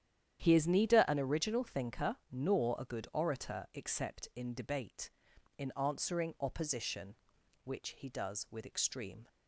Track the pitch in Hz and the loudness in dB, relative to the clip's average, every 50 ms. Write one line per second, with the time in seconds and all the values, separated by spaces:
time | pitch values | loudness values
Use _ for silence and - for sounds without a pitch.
0 | _ _ _ _ _ _ _ _ - 165 165 165 151 165 175 190 220 214 233 226 | _ _ _ _ _ _ _ _ 6 8 8 8 6 6 4 4 6 8 8 8
1 | - - 147 143 135 131 143 156 - 214 214 240 254 - - 139 123 120 - - | 8 6 4 0 2 2 2 0 0 0 0 -2 -2 -2 -2 -2 -2 -2 -2 -2
2 | 147 180 254 _ _ _ 135 127 139 180 208 160 120 120 - - 127 _ 123 113 | -2 -2 -2 _ _ _ -6 -2 2 2 4 4 4 2 0 -2 -4 _ -6 -6
3 | 110 - - 147 165 170 139 - - - 101 101 90 - - 143 - - - - | -6 -4 -2 -2 0 0 -2 -2 -4 -6 -6 -6 -8 -8 -12 -10 -6 -6 -4 -2
4 | 139 107 - - - - _ 127 123 123 120 123 110 - 143 139 117 - _ - | -4 -4 -6 -10 -16 -12 _ -8 -6 -6 -6 -6 -4 -4 -4 -4 -4 -8 _ -12
5 | - - _ _ _ _ _ - _ _ _ - 143 139 - 139 139 143 147 - | -12 -12 _ _ _ _ _ -20 _ _ _ -6 -6 -6 -2 0 0 0 0 0
6 | - - 180 170 165 165 151 _ 143 135 - - 160 - - 120 - - - 104 | -4 -2 0 0 -2 -2 -2 _ -4 -4 -2 -2 -2 -2 -2 -4 -2 -4 -6 -6
7 | 92 98 98 _ _ _ _ _ _ _ _ _ _ 127 135 - - - - - | -8 -10 -14 _ _ _ _ _ _ _ _ _ _ -8 -6 -6 -6 -10 -10 -8
8 | - 131 - 131 101 98 104 101 - _ - 113 107 - _ - - - - 135 | -10 -8 -4 -4 -4 -4 -4 -6 -8 _ -8 -8 -8 -6 _ 0 0 0 0 -4
9 | 110 95 92 110 117 - _ _ _ | -8 -8 -10 -12 -18 -20 _ _ _